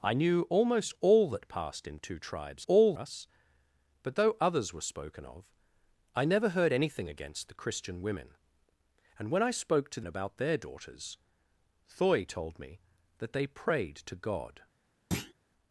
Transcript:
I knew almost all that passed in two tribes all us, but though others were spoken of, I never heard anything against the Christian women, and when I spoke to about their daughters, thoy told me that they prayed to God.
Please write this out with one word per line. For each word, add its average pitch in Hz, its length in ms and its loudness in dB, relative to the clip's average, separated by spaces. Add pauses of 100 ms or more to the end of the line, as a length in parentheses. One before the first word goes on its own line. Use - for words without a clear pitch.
I 104 100 2
knew 170 360 4
almost 226 520 2
all 202 280 8
that - 180 -4
passed - 400 -6
in 76 120 -10
two - 180 -8
tribes 73 500 -8
all 202 280 8
us, - 300 -12 (760)
but 131 140 -4
though 220 240 4
others 160 340 2
were 78 80 -10
spoken - 420 -10
of, 69 260 -18 (640)
I 127 100 2
never 202 240 4
heard 170 240 4
anything 127 360 0
against 73 380 -10
the - 80 -20
Christian - 460 -6
women, 90 340 -4 (840)
and 110 140 -6
when 190 120 2
I 247 80 0
spoke 151 400 0
to 120 140 -8
about 95 320 -6
their 151 200 0
daughters, - 600 -12 (680)
thoy 175 360 2
told 82 360 -8
me 73 220 -16 (360)
that - 160 -10
they 139 140 -2
prayed 107 500 -2
to - 180 -12
God. 92 460 -6 (1080)